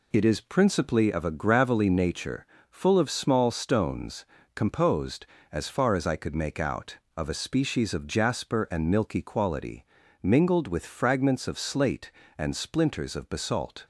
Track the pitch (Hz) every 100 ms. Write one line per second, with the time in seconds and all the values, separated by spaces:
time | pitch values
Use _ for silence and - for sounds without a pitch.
0 | _ 113 110 104 _ - 196 - - 117
1 | 107 85 82 78 101 117 127 113 101 90
2 | 90 82 69 57 - _ _ - 185 190
3 | 143 - - 131 120 - - 123 78 62
4 | 57 - - - _ - 104 - 170 87
5 | 67 - - - _ 76 - - 127 95
6 | 87 78 85 76 76 - 76 62 - -
7 | _ - 76 76 - 131 135 131 107 80
8 | 73 110 113 120 - 113 104 85 80 104
9 | 104 95 - 120 101 71 60 57 _ _
10 | _ _ 92 127 180 175 120 82 - -
11 | 123 135 135 131 - 76 - 135 135 71
12 | - - - - - 69 - 156 160 -
13 | 69 76 65 82 - 107 64 -